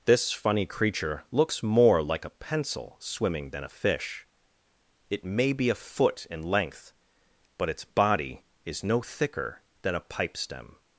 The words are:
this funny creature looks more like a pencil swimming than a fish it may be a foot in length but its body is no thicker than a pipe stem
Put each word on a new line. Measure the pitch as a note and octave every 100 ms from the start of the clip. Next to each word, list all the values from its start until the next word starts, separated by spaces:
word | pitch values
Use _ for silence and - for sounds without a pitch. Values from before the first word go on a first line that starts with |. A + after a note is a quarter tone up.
this | - A#2+ -
funny | - A2 G#2
creature | F#2 - G#2+ - D#2+ D2+ -
looks | A#2+ D#3+ -
more | A2 A2+ A#2+ F2
like | D2+ D#2+
a | -
pencil | _ - D#3 C#3+ - A#1+ -
swimming | - - G#2 D#2+ C#2
than | C#2+
a | C#2
fish | - G#2 D#2 - - - _ _ _ _ _ _ _ _
it | G2+
may | F#2 G#2 C3+
be | C3+ B2
a |
foot | G#2 - - C3 - -
in | D#2+
length | D#2+ G2+ D#2+ - - _ _ _ _ _ _ -
but | E2+
its | D#2
body | - - G#2 E2 C2+ - _ _
is | - -
no | F#2+ A#2
thicker | - - D3 - B1+ - _ _
than | F#2+ F2
a | -
pipe | - F2+ -
stem | - C2 A1 - _